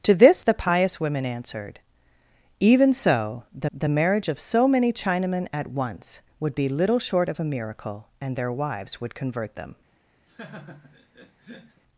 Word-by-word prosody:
To 205 - +6
this 255 - +8
the 225 - +3
pious 180 -1 +1
women 145 -4 -3
answered, 120 -4 -8 0.8
"Even 260 +7 +6
so, 120 - +2
the 140 +2 -5
the 145 +2 -4
marriage 175 +7 +1
of 155 - -4
so 245 +2 +4
many 250 -3 +3
Chinamen 185 -3 -3
at 145 -1 -6
once 125 -3 -6 0.2
would 155 -3 -4
be 140 -1 -2
little 185 - 0
short 180 -5 -1
of - - -8
a - - -3
miracle 110 -6 -8
and 135 -2 -7
their 125 -2 -4
wives 145 +3 -6
would 120 -1 -10
convert 120 -5 -8
them." - - -14
150 Hz, 150 wpm, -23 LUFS, 125-190 Hz, 0.8 s, this